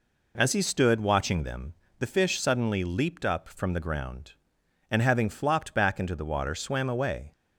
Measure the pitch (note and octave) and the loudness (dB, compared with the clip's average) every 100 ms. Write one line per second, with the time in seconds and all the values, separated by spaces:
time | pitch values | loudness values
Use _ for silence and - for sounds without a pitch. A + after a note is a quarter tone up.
0 | _ _ _ - A#2+ G#3 - - B2 A2+ | _ _ _ 0 2 2 0 4 4 4
1 | G#2 G2+ - F2+ C2 A#1+ C2+ - _ _ | 4 2 2 -2 -2 -8 -12 -14 _ _
2 | B2 F#3+ F#3 - - B2 A#2 G2 F2+ F2+ | -2 0 0 0 0 0 0 0 0 0
3 | D#3+ E3+ A2 E2 - - G2 F2 E2 D2+ | -2 -2 -2 -2 -6 -6 -2 -2 -2 -4
4 | B1+ B1+ C2+ - _ _ _ _ _ A2 | -4 -10 -16 -20 _ _ _ _ _ 2
5 | B2+ A#2+ G#2+ - C#3 D#3 - - G2+ - | 2 2 0 -2 0 0 0 2 2 2
6 | F#2 D#2+ D#2 D2 C2+ D#2 - C#3 C3 A#2+ | -4 -4 -4 -2 -2 -4 -4 -2 -2 -2
7 | C3+ C2 C#2 _ _ | -4 -4 -10 _ _